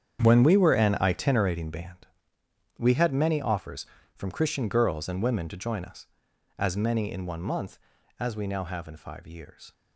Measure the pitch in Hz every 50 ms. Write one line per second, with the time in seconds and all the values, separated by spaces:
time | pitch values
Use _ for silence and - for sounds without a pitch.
0 | _ _ _ - 110 113 117 120 123 151 185 202 190 160 131 113 110 104 101 -
1 | 95 95 90 - - 143 131 117 101 92 85 82 80 80 78 82 85 90 90 _
2 | - _ _ _ _ _ _ _ _ _ _ _ _ _ _ - 117 123 123 135
3 | 170 160 139 135 151 165 160 151 - 110 107 95 - - 76 - - _ - _
4 | _ _ _ - - 95 - - 156 151 - - 123 101 - 117 117 95 80 78
5 | 78 - 90 92 104 123 123 95 82 80 - 92 - 117 113 98 87 - - -
6 | - _ _ _ _ _ _ _ _ _ _ - 101 95 90 101 107 117 117 113
7 | 107 - - 95 92 90 82 82 85 110 165 165 101 90 - _ _ _ _ _
8 | _ _ _ _ 120 123 107 107 104 98 98 98 90 82 92 87 82 80 80 73
9 | - 76 76 80 82 82 82 85 76 - _ _ - - _ _ _ _ _